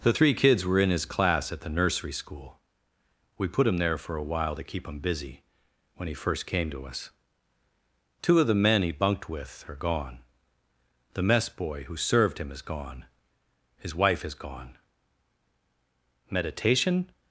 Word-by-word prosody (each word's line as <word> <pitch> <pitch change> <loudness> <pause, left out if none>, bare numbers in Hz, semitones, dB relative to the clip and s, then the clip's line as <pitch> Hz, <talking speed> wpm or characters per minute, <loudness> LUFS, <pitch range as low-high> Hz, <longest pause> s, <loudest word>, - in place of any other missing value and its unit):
The 115 - +5
three 150 +3 +5
kids 130 -10 +5
were 95 +1 +3
in 95 -1 +4
his 85 -3 0
class - - +1
at - - -9
the - - -8
nursery 85 +3 0
school - - -9 0.8
we - - -1
put - - +2
him 90 - +2
there 85 -2 +1
for 80 +1 -8
a 75 - -4
while 80 0 -2
to - - -9
keep - - -8
him 75 - -9
busy, 70 -6 -5 0.5
when 90 -2 -7
he 75 - -6
first 65 - -3
came 85 -3 -1
to 70 -2 -9
us. 65 -2 -9 1.1
Two 170 -1 +6
of 155 - +2
the 105 -2 +4
men 105 -1 +5
he 85 - -1
bunked 100 +1 -1
with 75 -4 -10
are - - -12
gone; 75 -7 -4 1.0
the 95 - -3
mess 115 +3 +4
boy 70 -2 -7
who 85 +1 -11
served 110 -2 +3
him 75 -5 -7
is 70 0 -11
gone; 70 -5 -9 0.7
his - - -8
wife - - +3
is - - -7
gone. 65 -2 -13 1.5
Meditation? 180 +10 +1
85 Hz, 175 wpm, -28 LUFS, 75-100 Hz, 1.5 s, Two